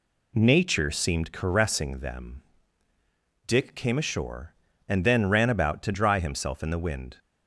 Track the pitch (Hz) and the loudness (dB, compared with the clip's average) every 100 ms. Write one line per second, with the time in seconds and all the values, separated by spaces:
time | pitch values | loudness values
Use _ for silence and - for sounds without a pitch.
0 | _ _ _ 113 113 156 180 - 73 - | _ _ _ 4 6 6 4 -2 -2 -2
1 | - 82 82 - 92 95 107 - 73 67 | -2 -2 -2 -4 0 2 2 -2 -4 -6
2 | 67 62 60 65 _ _ _ _ _ _ | -10 -10 -14 -16 _ _ _ _ _ _
3 | _ _ _ _ - 117 - - 123 127 | _ _ _ _ 0 0 0 -6 -2 -2
4 | - - 62 60 73 _ _ _ - 98 | -2 -6 -6 -10 -14 _ _ _ -2 2
5 | 92 123 98 107 117 104 76 98 - 101 | 4 4 4 4 2 2 0 -2 -6 0
6 | 107 101 82 69 69 67 80 85 85 67 | 2 2 -2 -4 -6 -4 -4 -2 -4 -6
7 | 64 - _ _ | -10 -16 _ _